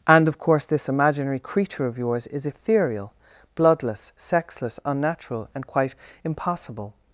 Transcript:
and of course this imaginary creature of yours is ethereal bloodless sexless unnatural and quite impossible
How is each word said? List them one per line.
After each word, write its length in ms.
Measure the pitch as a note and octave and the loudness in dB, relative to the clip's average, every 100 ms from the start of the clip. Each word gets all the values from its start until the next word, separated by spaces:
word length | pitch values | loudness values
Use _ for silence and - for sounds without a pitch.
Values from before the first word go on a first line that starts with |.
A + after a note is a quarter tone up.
| - | 8
and 200 | D#3+ D#3+ | 6 6
of 100 | D3+ | 0
course 280 | - D3+ | 2 2
this 240 | - D3+ - | 2 -2 0
imaginary 500 | C#3 D3 C#3+ C#3 C3+ | 2 2 0 -4 -4
creature 460 | - G3+ G3 - | -2 -2 -2 -2
of 120 | C3 A#2+ | -4 -2
yours 300 | A#2+ A#2+ - | -2 -2 -4
is 180 | C#3+ | -6
ethereal 680 | C#3+ - - A3 D#3 G#2 G2+ _ _ - _ | -6 -6 0 2 2 -2 -10 _ _ -20 _
bloodless 580 | - D#3+ D#3+ B2 G#2 - - | 2 4 4 0 -6 -10 -8
sexless 640 | - F3 E3 - A#2+ - | -2 -2 -2 -8 -6 -6
unnatural 680 | C#3+ C#3 D3+ E3+ - A#2 - | -4 -2 -2 -4 -8 -8 -8
and 140 | C3+ - | -12 -4
quite 280 | C#3+ C3+ - - - | -2 -2 -6 -20 -10
impossible 720 | D#3+ D3+ F3+ F3 - A2+ G#2 _ _ | -8 -4 -4 -4 -8 -10 -14 _ _